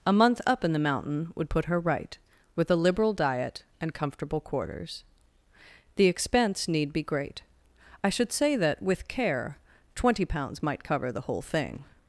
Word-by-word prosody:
A 190 - +5
month 230 +4 +6
up 255 -3 +3
in 170 -2 +2
the 155 - +1
mountain 145 +2 -1
would 165 -2 -4
put 160 -1 0
her 175 +2 +1
right, 165 -3 -2 0.4
with 170 +2 +1
a - - +7
liberal 185 +6 +3
diet, 135 -9 -1 0.2
and 160 -2 -4
comfortable 150 +1 -4
quarters. - - -6 0.9
The 195 - +7
expense 195 +2 +3
need 150 -3 0
be 160 - 0
great. 145 -2 -4 0.6
I 200 - +4
should 235 +4 0
say 290 -1 +3
that, 155 - +1
with 190 -2 -1
care, 255 - -2 0.4
twenty 235 -7 +3
pounds 140 -7 -6
might - - -2
cover - - -1
the - - -5
whole - - -4
thing." - - -4
170 Hz, 175 wpm, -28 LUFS, 150-200 Hz, 0.9 s, a